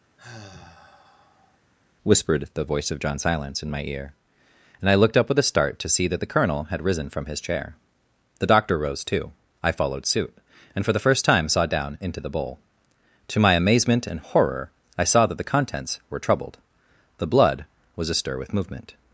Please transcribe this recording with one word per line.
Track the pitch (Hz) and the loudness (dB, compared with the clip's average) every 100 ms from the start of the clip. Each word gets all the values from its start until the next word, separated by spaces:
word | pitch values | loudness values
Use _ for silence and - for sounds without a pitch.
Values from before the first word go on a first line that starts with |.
| _ _ - 117 101 92 87 85 - _ _ _ _ _ _ _ _ _ _ _ | _ _ -20 -20 -20 -20 -20 -20 -20 _ _ _ _ _ _ _ _ _ _ _
whispered | - 101 - 78 71 | 0 0 0 -4 -4
the | - | -10
voice | 73 73 - | -6 -6 -4
of | 73 | -6
John | 76 71 | -6 -4
Silence | 85 82 69 69 | -2 -4 -6 -10
in | 76 | -8
my | 71 | -8
ear, | 73 69 71 _ _ _ _ _ _ _ | -8 -10 -12 _ _ _ _ _ _ _
and | 95 | 4
I | |
looked | 98 110 127 | 6 6 4
up | 113 | 4
with | 139 | 2
a | |
start | - - 71 - | 2 2 0 -2
to | 87 | -4
see | - 90 | 0 0
that | 87 | -2
the | - | -2
Colonel | 156 113 73 | 0 0 -2
had | 78 85 | -4 -2
risen | 85 85 73 | 0 0 -2
from | - 73 | -6 -6
his | 76 | -8
chair. | - 82 - - _ _ _ _ _ _ | -4 -6 -6 -16 _ _ _ _ _ _
The | 92 | 4
doctor | 107 - 82 | 4 4 -2
rose | 73 69 | -2 -6
too. | - 87 73 - _ _ | -4 -4 -6 -16 _ _
I | 85 | -2
followed | - 71 69 - | 0 -2 -2 -4
suit, | 113 80 _ _ - - | -4 -4 _ _ -20 -10
and | - 98 | -4 -2
for | |
the | 101 | 2
first | 131 135 - | 2 2 2
time | 110 78 | 2 2
saw | 87 85 | 0 0
down | 82 71 71 | -2 -4 -6
into | 92 80 | -8 -8
the | 71 | -6
bowl. | 80 67 65 _ _ _ _ _ _ - | -6 -6 -10 _ _ _ _ _ _ -4
To | - | 4
my | 104 | 6
amazement | 87 92 120 123 120 - | 6 4 4 4 0 -2
and | 85 | -10
horror | - - 80 67 - _ _ - | 0 2 2 -2 -10 _ _ -2
I | |
saw | 90 117 110 | 2 4 2
that | 82 | 0
the | |
contents | - 143 135 71 65 - _ | -2 -2 -2 -6 -8 -12 _
were | 71 | -8
troubled. | - 104 - - _ _ _ _ _ _ | 0 0 -2 -14 _ _ _ _ _ _
The | 82 | 0
blood | 127 95 67 78 _ _ - | 4 4 2 -12 _ _ -8
was | 80 | -4
astir | 82 - 65 | -4 -4 -8
with | 65 | -4
movement. | 101 92 64 - _ _ | -4 -4 -10 -14 _ _